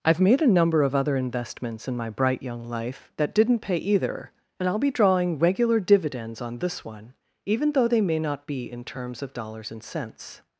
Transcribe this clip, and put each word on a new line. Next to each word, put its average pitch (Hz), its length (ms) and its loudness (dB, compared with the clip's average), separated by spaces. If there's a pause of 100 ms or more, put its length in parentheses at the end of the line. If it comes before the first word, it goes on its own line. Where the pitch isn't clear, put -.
I've 160 160 4
made 202 220 4
a 311 60 4
number 170 340 4
of 135 140 0
other 139 200 2
investments 120 720 -4
in 123 80 -4
my 117 140 -4
bright 131 320 0
young 120 260 -8
life 120 500 -8
that 151 180 -2
didn't 226 240 4
pay 185 180 -2
either, 139 540 -2 (280)
and 180 80 0
I'll 190 120 0
be 277 100 2
drawing 185 480 2
regular 220 420 2
dividends 151 640 2
on 120 160 -6
this 175 300 -6
one, 110 280 -14 (300)
even 247 280 0
though 254 160 2
they 226 140 2
may 165 200 2
not 147 260 -4
be 127 240 -4
in 120 140 -10
terms 123 400 -8
of 127 100 -10
dollars 110 400 -8
and 113 100 -10
cents. - 600 -10 (180)